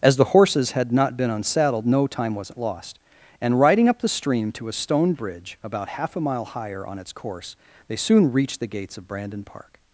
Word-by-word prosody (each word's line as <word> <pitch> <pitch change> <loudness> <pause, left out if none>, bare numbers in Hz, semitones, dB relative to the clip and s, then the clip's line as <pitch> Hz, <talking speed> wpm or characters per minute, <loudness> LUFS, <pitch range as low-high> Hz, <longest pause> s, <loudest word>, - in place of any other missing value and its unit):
As 135 0 +6
the 135 - +6
horses 185 - +5
had 125 -2 -2
not 135 +1 +2
been 125 -1 -1
unsaddled, 115 +2 0
no 135 +3 +3
time 115 -4 -5
wasn't 100 -2 -11
lost; - - -8 0.4
and 120 +1 +1
riding 200 +12 +6
up 245 -1 +1
the 225 - -1
stream 115 - -2
to 115 -3 -11
a - - -6
stone 155 - +1
bridge 90 - -11
about 100 -1 -7
half 160 +5 -7
a - - -4
mile 130 -7 -3
higher 100 -3 -10
on 95 +1 -11
its 95 - -13
course, - - -11 0.3
they 110 - -7
soon 205 - +4
reached 135 +1 -1
the 120 - -4
gates 100 -1 -10
of 95 -3 -17
Brandon 100 +1 -9
Park. 100 - -21
120 Hz, 215 wpm, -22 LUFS, 105-140 Hz, 0.4 s, As